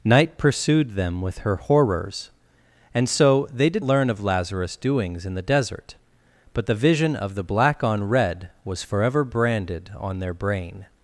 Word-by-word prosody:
Night 145 +9 +5
pursued 150 -3 +2
them 90 -2 -3
with 95 -1 -6
her 100 -2 -1
horrors, 135 -7 +1 0.6
and 120 +1 +1
so 135 +2 +5
they 140 +5 +3
did 220 +5 -3
learn 135 -1 +3
of 105 -3 -4
Lazarus' 95 -2 -2
doings 100 -10 -2
in 95 - -7
the 95 - -6
desert, 135 +2 -1 0.6
but - - -3
the 115 - +1
vision 155 +5 +3
of 100 -3 -6
the 100 - -4
black 125 +12 +2
on 110 -4 0
red 95 -6 0
was 95 -2 -6
forever 115 +10 0
branded 115 -8 -2
on 95 -2 -7
their 90 -1 -5
brain. 95 0 -5
110 Hz, 170 wpm, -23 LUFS, 95-135 Hz, 0.6 s, Night